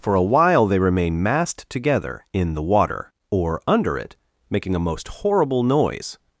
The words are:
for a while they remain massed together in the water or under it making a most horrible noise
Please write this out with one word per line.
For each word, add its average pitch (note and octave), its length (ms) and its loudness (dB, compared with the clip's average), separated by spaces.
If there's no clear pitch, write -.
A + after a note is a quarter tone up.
for G2+ 140 0
a F#2 80 4
while C#3 420 4
they F#2+ 140 2
remain F2+ 420 2
massed C#3 480 -4
together A#2+ 640 -4
in E2+ 220 0
the D2+ 80 -4
water F2 500 0
or E2+ 380 0
under C3+ 320 0
it - 160 -12
making F#2 260 -2
a F2 40 0
most E2+ 280 -4
horrible D#3 540 0
noise B2 560 0